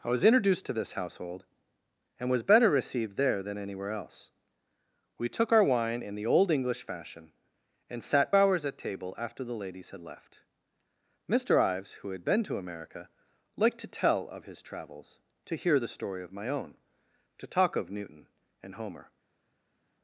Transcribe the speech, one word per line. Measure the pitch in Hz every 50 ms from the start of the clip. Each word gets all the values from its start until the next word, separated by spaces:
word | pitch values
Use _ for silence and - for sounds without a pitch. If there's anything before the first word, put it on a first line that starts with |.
| -
I | 120
was | 123 120 139
introduced | 220 240 254 190 196 185 - -
to | - 120
this | 110 98 - -
household, | - 92 87 - - 90 87 90 92 - _ _ _ _ _ _ _ _ _ _ _ _ _ _ _
and | 127 127
was | 127 123
better | 110 - 202 233 247 196
received | 151 135 - - - 123 113 104 -
there | - 139 135 110 98 95
than | 101 101
anywhere | 104 101 101 98 95 98 101
else. | 107 104 82 - - - - _ _ _ _ _ _ _ _ _ _ _ _ _ _ _ _ _ _ -
We | 120 120
took | - - 226 -
our | 226 220 202
wine | 147 127 117 113 113 117 120
in | 117 104 101
the | 104 104
old | 117 135 170 196 175
English | 160 135 127 127 120 -
fashion, | - - 92 85 82 - - 82 80 80 _ _ _ _ _ _ _ _ _ _ _
and | _ 123 120 -
sat | - - 143 135 - -
hours | 196 202 196 190 165 143
at | 143 -
table | - - 110 98 87 92 90 -
after | - 117 110 - - 131
the | 120 120
ladies | 107 101 95 87 92 90 -
had | - 90 85
left. | 80 71 - _ _ - - _ _ _ _ _ _ _ _ _ _ _ _ _ _ _ _ _
Mister | - 202 254 - - 175 139
Ives, | 113 98 92 95 98 - -
who | - - 101
had | 95 92 87
been | 139 180 233 208
to | - 131
America, | 104 90 90 85 82 82 - - 87 87 _ _ _ _ _ _ _ _ _ _
liked | - 202 240 247 -
to | -
tell | 185 - - - 160 113 98 90
of | - - 95 92
his | 101 90 -
travels, | - - 101 90 80 71 73 73 71 - - _ _ _ _ _ _
to | - 170
hear | 151 - 175 156 135
the | 120
story | 107 - - 113 101 95 92
of | 92 82
my | 95 98 104
own, | 120 143 135 92 76 71 _ _ _ _ _ _ _ _ _ _ _ _
to | - -
talk | - - 180 190 170 -
of | 117 92 85
Newton | 98 104 101 - 78 76 - _ _ _ _ _ _ _
and | - 101 92
Homer. | 104 110 101 87 73 71 _ _ _ _ _ _ _ _ _ _ _ _ _ _ _ _ _ _ _